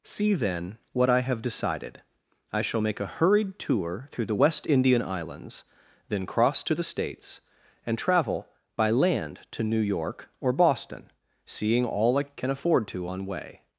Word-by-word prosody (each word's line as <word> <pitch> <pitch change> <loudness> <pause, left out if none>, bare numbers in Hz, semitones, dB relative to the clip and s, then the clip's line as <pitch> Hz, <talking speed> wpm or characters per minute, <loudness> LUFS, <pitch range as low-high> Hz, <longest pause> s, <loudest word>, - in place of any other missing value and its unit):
'See, 210 0 0
then, 95 - -2 0.2
what 125 0 +3
I 125 0 +5
have 125 -2 -2
decided. 120 0 -3 0.5
I - - +1
shall 115 - -1
make 110 -1 -1
a 100 - -2
hurried 195 - +2
tour 95 +5 -2
through 115 - -3
the 105 - -1
West 145 +7 +4
Indian 130 -4 +5
Islands, 85 -5 -6 0.4
then 95 -3 -2
cross - - +3
to - - +2
the - - -2
States, - - -4 0.4
and 115 -1 -1
travel 180 0 +1 0.3
by 110 -1 +3
land 120 - +1
to 115 - -3
New 110 +1 +1
York 100 -6 -3
or 125 - +2
Boston, 145 -2 +1 0.3
seeing 115 +3 +1
all 120 +3 +2
I 140 - +2
can 140 -2 -5
afford 135 -4 +2
to 90 -1 -5
on 95 +2 -5
way. 95 -2 -8
120 Hz, 170 wpm, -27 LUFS, 100-140 Hz, 0.5 s, I